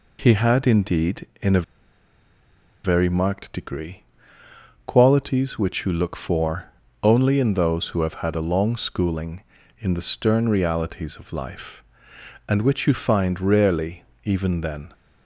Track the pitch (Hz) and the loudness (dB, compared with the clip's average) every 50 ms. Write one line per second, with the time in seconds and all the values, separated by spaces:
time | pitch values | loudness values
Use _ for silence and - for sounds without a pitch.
0 | _ _ _ - - 123 110 98 117 117 120 131 131 120 110 107 95 - 90 80 | _ _ _ 2 4 4 4 4 2 2 0 2 2 2 2 2 2 2 0 0
1 | 80 85 - - - _ _ _ - 98 98 92 82 _ _ _ _ _ _ _ | 0 -2 -4 -6 -12 _ _ _ 0 2 2 2 0 _ _ _ _ _ _ _
2 | _ _ _ _ _ _ _ _ _ _ _ _ _ _ _ _ - 95 87 87 | _ _ _ _ _ _ _ _ _ _ _ _ _ _ _ _ -2 0 2 2
3 | 90 90 87 90 92 98 98 - - - - - - - - 71 78 82 95 - | 2 2 2 0 0 -2 -4 -6 -12 -10 -10 -10 -8 -8 -10 -10 -10 -12 -14 -18
4 | _ _ _ _ _ - - - - - - - - - _ _ _ - - 123 | _ _ _ _ _ -20 -20 -20 -20 -20 -20 -20 -20 -20 _ _ _ 2 4 6
5 | 123 131 139 143 - - 135 127 135 131 - - 101 90 - - - 98 87 82 | 6 6 6 2 0 0 -2 -2 -2 -2 -2 -2 -2 -2 -2 -2 -2 -2 0 0
6 | 87 87 - - - - 87 80 80 80 80 90 - - _ _ _ _ _ _ | -2 -2 -4 -12 -4 -2 0 0 2 0 -2 -4 -8 -14 _ _ _ _ _ _
7 | - 107 113 123 131 135 139 139 131 113 95 92 87 82 82 82 - - - 85 | 2 4 4 4 4 2 2 2 2 2 2 2 2 2 0 -2 -4 -4 -2 -2
8 | 80 80 - - - 85 80 82 80 82 87 95 101 113 120 117 - - _ - | -2 -2 -4 -4 -6 -4 -4 -4 -2 0 0 0 0 0 -2 -4 -6 -6 _ -2
9 | 90 87 82 78 80 82 82 85 _ _ _ _ _ _ _ _ 110 95 90 85 | 0 0 -2 -4 -6 -8 -12 -14 _ _ _ _ _ _ _ _ -2 -2 -2 0
10 | - - - - - 107 110 113 117 117 107 98 90 85 82 82 82 80 - - | -2 -4 -6 -2 0 0 2 2 2 0 0 0 0 0 0 -2 -4 -6 -6 -10
11 | 80 73 - - - - 90 76 65 64 - - - - - - _ _ _ _ | -10 -10 -10 -14 -14 -10 -10 -8 -8 -10 -12 -14 -16 -18 -20 -20 _ _ _ _
12 | _ - - - - - - - _ - 107 101 107 135 139 - - - 127 - | _ -20 -20 -20 -20 -20 -20 -20 _ -2 -2 0 2 0 0 0 0 0 0 0
13 | - - 113 98 95 92 90 90 92 98 101 104 104 98 87 78 80 82 87 - | 0 0 0 2 2 0 -2 -2 0 2 4 4 4 4 2 0 -2 -6 -10 -14
14 | _ _ _ _ _ 107 98 92 98 92 87 85 80 80 76 73 73 76 - _ | _ _ _ _ _ -2 -2 0 0 -2 -2 -2 -4 -6 -8 -10 -14 -16 -20 _
15 | _ _ _ _ _ | _ _ _ _ _